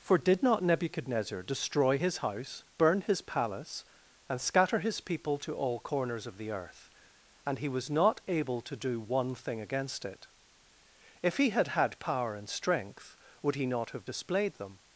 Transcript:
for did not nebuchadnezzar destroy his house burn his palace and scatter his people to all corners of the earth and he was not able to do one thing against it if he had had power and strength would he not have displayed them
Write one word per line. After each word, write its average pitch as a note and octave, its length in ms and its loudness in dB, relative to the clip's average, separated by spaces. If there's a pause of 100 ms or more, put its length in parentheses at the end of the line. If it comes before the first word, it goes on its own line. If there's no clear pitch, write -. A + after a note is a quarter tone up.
for F#3 160 4
did F#3 240 4
not A#3+ 220 4
nebuchadnezzar C3+ 800 0
destroy C3+ 540 2
his D3+ 220 0
house A2+ 460 -6 (140)
burn E3+ 240 6
his F#3+ 200 0
palace A#2 640 -4 (460)
and B2+ 100 0
scatter F#3 400 4
his G3+ 220 -2
people D3+ 380 -2
to D3+ 140 -8
all B2 280 -2
corners A#2+ 440 -2
of G2 120 -10
the G#2+ 140 -6
earth F#2 380 -8 (560)
and C#3 140 -2
he C#3+ 80 -4
was B2+ 220 -2
not E3+ 380 4
able C#3+ 340 -2
to - 140 -8
do B2 240 -2
one B2+ 360 -2
thing A#2+ 240 -6
against C3+ 460 -6
it G2 220 -10 (960)
if F3+ 160 0
he C4+ 120 4
had F#3 200 2
had C#3+ 300 0
power B2 340 -2
and G#2 140 -8
strength - 680 -4 (260)
would C#3+ 120 0
he C3+ 100 -2
not B2 260 -2
have A#2 160 -10
displayed F#3+ 540 -4
them G2 200 -12 (160)